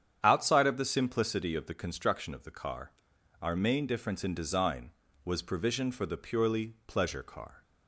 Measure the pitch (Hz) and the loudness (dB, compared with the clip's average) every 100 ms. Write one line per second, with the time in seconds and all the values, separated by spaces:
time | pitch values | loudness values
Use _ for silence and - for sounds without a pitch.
0 | _ _ 107 135 - 151 139 127 131 135 | _ _ 6 6 6 6 6 2 -2 0
1 | 127 120 107 101 87 80 - 82 87 85 | 0 2 0 0 -2 -4 -4 -8 -6 0
2 | 113 98 - 65 - - 73 64 65 _ | 0 0 -4 -10 -14 -10 -8 -8 -12 _
3 | _ _ _ _ 82 85 107 139 139 117 | _ _ _ _ -2 0 2 0 0 -4
4 | - 95 98 85 76 92 92 65 60 _ | -2 -4 -4 -4 -2 0 0 -2 -12 _
5 | _ _ - 90 - 92 110 117 131 - | _ _ -4 -4 -2 -2 0 0 -4 -2
6 | 92 80 - 113 113 110 110 - - 107 | -4 -4 -2 2 2 2 -4 -10 -6 -2
7 | 90 67 - - - - _ _ | -2 -4 -12 -14 -14 -16 _ _